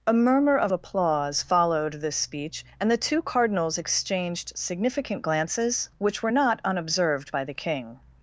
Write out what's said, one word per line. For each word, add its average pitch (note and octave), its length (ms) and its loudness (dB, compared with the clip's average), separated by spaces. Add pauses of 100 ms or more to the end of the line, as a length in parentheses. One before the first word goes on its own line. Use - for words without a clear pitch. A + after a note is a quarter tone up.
A A3+ 60 4
murmur C4 440 6
of G3+ 160 2
applause D#3 720 0
followed E3 520 2
this D3+ 200 -4
speech, - 500 -6 (140)
and G#3+ 100 0
the A#3 80 4
two D4+ 240 -2
cardinals G3 560 0
exchanged F3 800 -4
significant G#3 680 -4
glances, E3+ 720 -2
which G3+ 260 -2
were A3+ 80 0
not B3 340 2
unobserved E3 720 -2
by C#3 140 -2
the C#3 100 -8
king. B2+ 460 -6 (220)